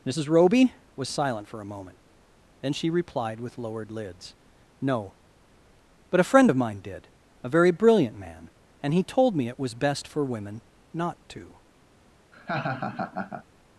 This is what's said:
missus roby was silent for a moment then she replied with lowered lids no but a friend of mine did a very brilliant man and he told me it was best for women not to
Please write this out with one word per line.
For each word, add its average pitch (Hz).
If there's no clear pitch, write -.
missus 151
roby 185
was 135
silent 120
for 110
a 101
moment 95
then 139
she 160
replied 123
with 120
lowered 110
lids 104
no 120
but 175
a 175
friend 262
of 139
mine 110
did 92
a 127
very 170
brilliant 170
man 85
and 143
he 180
told 254
me 123
it 123
was 120
best 143
for 151
women 110
not 170
to -